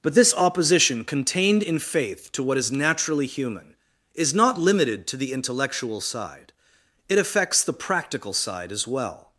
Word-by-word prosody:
But 155 - -2
this 240 0 +8
opposition 175 -8 +3
contained 185 - +1
in 165 -6 -2
faith - - -4
to 135 - -3
what 135 0 -1
is 125 -2 0
naturally 155 0 0
human 120 - -8 0.4
is 165 -1 +1
not 230 0 +4
limited 165 - +1
to 135 - -4
the 135 0 -5
intellectual 125 -3 -4
side, - - -8 0.6
it - - +1
affects - - +3
the - - -4
practical - - -5
side 90 +1 -3
as 105 +2 -3
well. 130 -1 -6
135 Hz, 160 wpm, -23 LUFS, 125-170 Hz, 0.6 s, this